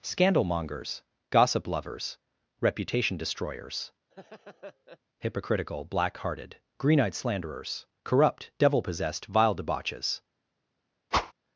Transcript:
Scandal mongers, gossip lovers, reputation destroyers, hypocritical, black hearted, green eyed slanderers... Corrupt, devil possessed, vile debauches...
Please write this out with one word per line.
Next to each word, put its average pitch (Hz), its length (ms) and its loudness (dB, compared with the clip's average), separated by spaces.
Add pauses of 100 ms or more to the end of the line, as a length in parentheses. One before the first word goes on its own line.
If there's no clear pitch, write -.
Scandal 180 400 4
mongers, 82 600 -4 (260)
gossip 113 380 4
lovers, 78 500 -6 (420)
reputation 104 580 0
destroyers, 69 760 -8 (1300)
hypocritical, 92 600 -2
black 90 340 -2
hearted, - 400 -8 (200)
green 147 220 4
eyed 101 160 0
slanderers... 80 720 -6 (180)
Corrupt, - 520 2
devil 143 240 4
possessed, 85 460 -4
vile 110 300 4
debauches... 78 680 -4 (1300)